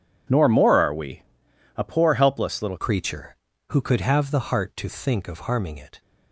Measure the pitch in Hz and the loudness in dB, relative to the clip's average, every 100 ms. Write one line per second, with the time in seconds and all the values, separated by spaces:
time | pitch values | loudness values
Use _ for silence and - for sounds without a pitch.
0 | _ _ _ 135 143 113 220 120 78 78 | _ _ _ 4 6 6 6 4 2 -2
1 | 71 - _ _ _ _ _ - - 165 | -8 -12 _ _ _ _ _ -8 -4 2
2 | 165 120 139 135 92 - 104 92 - 98 | 2 4 2 2 -4 -2 -6 -4 -2 -2
3 | - 76 - _ _ _ _ 143 - 120 | -2 -10 -14 _ _ _ _ -4 0 -2
4 | 95 143 139 143 - 117 95 - 104 - | 2 0 0 -4 -2 -2 -2 -6 -10 -6
5 | - 113 - 85 - 120 90 73 73 - | -4 -4 -4 -10 -4 -4 -4 -8 -16 -20
6 | _ _ _ | _ _ _